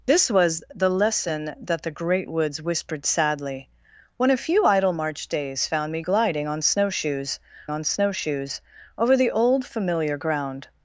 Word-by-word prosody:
This 280 Hz, 0 st, +5 dB
was 170 Hz, -5 st, +3 dB
the 185 Hz, -1 st, +2 dB
lesson 180 Hz, -6 st, 0 dB
that 165 Hz, -2 st, -3 dB
the 165 Hz, -, -4 dB
great 175 Hz, +4 st, -1 dB
woods 155 Hz, -2 st, -2 dB
whispered 160 Hz, -2 st, -4 dB
sadly 145 Hz, -4 st, 0 dB, 0.5 s
when 255 Hz, +2 st, +4 dB
a 265 Hz, -, +4 dB
few 360 Hz, -, +2 dB
idle 190 Hz, -2 st, +4 dB
March 155 Hz, -2 st, -4 dB
days 135 Hz, -3 st, -2 dB
found 155 Hz, -1 st, -2 dB
me 160 Hz, 0 st, -3 dB
gliding 175 Hz, -4 st, +1 dB
on 150 Hz, +1 st, -4 dB
snowshoes 150 Hz, -8 st, +1 dB, 0.3 s
on 155 Hz, +1 st, -4 dB
snowshoes 150 Hz, -8 st, -1 dB, 0.4 s
over 250 Hz, +4 st, +4 dB
the 255 Hz, -1 st, +3 dB
old 250 Hz, +4 st, +3 dB
familiar 170 Hz, -10 st, -2 dB
ground. 140 Hz, -3 st, -3 dB
160 Hz, 155 wpm, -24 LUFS, 150-200 Hz, 0.5 s, This